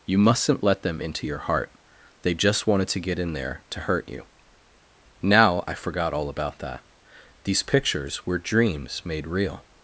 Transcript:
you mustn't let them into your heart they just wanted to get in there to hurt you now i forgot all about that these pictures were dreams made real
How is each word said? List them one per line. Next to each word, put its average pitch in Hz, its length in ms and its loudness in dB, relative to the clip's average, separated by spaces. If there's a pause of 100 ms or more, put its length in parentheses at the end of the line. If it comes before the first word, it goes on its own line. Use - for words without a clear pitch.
you 92 120 2
mustn't 117 460 4
let 98 200 2
them 80 200 -4
into 80 260 -6
your 73 120 -6
heart 73 320 -2 (500)
they 87 120 0
just 101 340 2
wanted 95 220 4
to 95 100 -2
get 87 200 -2
in 85 140 -2
there 69 360 -6
to - 120 -8
hurt - 260 -2
you - 180 -12 (960)
now 98 460 6
i 87 60 -6
forgot 82 400 -4
all 73 160 -2
about 73 300 -6
that 64 240 -10 (600)
these 95 200 0
pictures - 600 -2
were 90 120 0
dreams 85 680 0
made 78 240 -6
real 90 380 -4 (180)